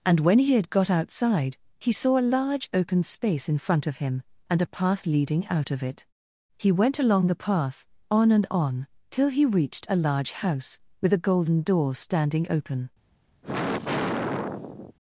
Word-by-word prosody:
And 175 -3 +5
when 180 +9 +6
he 275 +1 +4
had 205 -9 +2
got 195 -1 +2
outside, 170 - 0 0.2
he 245 - 0
saw 260 +4 +4
a 245 -1 +2
large 265 +1 -1
open 180 -1 +1
space 170 - 0
in 150 -2 0
front 165 -1 0
of 150 -4 -4
him, 130 -2 -4 0.3
and 175 -1 +2
a 175 - 0
path 190 +2 -2
leading 155 +3 0
out 155 -9 -2
of 135 -1 -4
it. 130 +2 -7 0.5
He 200 -3 +2
went 230 - +2
along 200 -9 +4
the 180 - +1
path, 165 -9 -3 0.2
on 220 +1 +5
and 210 -2 +4
on, 140 -7 -2 0.2
till 275 +2 +2
he 285 +2 +3
reached 180 - 0
a 195 - +1
large 145 -6 0
house, 150 - -3 0.2
with 185 0 +2
a 185 -4 +2
golden 165 -3 +2
door 155 -8 +1
standing 155 +2 0
open. 135 -5 -3
180 Hz, 170 wpm, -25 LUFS, 150-210 Hz, 0.5 s, when